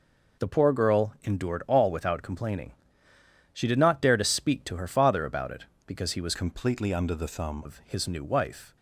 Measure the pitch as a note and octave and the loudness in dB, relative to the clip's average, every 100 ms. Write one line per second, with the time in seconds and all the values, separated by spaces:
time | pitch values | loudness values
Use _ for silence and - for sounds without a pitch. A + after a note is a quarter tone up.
0 | _ _ _ _ G2+ D#3+ D3 B2 A2 G#2+ | _ _ _ _ -2 4 4 4 4 4
1 | G#2+ - - G2 F2+ F2 - C3 G2+ E2 | 2 -4 -4 -4 -2 -6 2 4 4 0
2 | F2+ E2+ - F2+ A2+ F#2+ B1+ - _ _ | -2 -4 -6 -6 -4 -6 -8 -18 _ _
3 | _ _ _ _ _ - A#2+ B2 E3 D3+ | _ _ _ _ _ -4 0 4 4 4
4 | C3+ A#2 G2+ - - C3+ - F2 F2+ - | 4 4 2 0 -2 -2 -4 -8 -2 4
5 | C3+ F#2+ D2 C#2 B1+ B1+ - _ - F#2+ | 4 4 -2 -4 -6 -10 -16 _ -16 -6
6 | F2+ F#2+ E2+ - F2+ - B2 B2 G#2 F2 | -6 -4 -4 -4 -4 -2 -2 0 -2 0
7 | F2 D#2+ E2 - D#2+ D2 D2 - _ G2 | -2 -2 -6 -6 -6 -6 -12 -18 _ -6
8 | - E2 C#2+ C3+ G2+ - - _ | -4 -6 -2 -2 -2 -8 -20 _